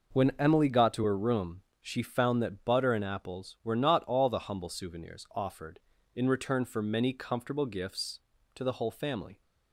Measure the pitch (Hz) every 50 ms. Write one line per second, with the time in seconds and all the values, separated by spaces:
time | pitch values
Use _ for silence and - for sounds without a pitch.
0 | _ _ - 131 131 135 - - 143 147 160 156 151 135 120 123 117 113 - -
1 | 107 104 101 98 101 120 120 107 92 85 85 92 _ _ _ _ _ - - 123
2 | 117 - - - 123 123 120 120 117 92 104 - _ - 120 131 131 127 117 107
3 | 101 98 98 95 _ 92 90 92 92 - - _ _ 113 113 117 135 151 170 -
4 | - - 120 131 135 127 110 - - - 101 95 87 85 - - 98 87 80 85
5 | 82 85 85 - - _ - - 101 92 - - 80 80 85 - _ _ _ _
6 | _ _ _ - 127 131 131 127 - - 135 127 123 - - 117 107 107 107 113
7 | 120 131 127 - - - 127 120 - - 143 147 147 120 98 95 90 95 - -
8 | - - - - _ _ _ _ _ _ _ - 131 127 123 - 120 113 - -
9 | - 147 135 104 82 92 101 _ _ _ _ _ _ _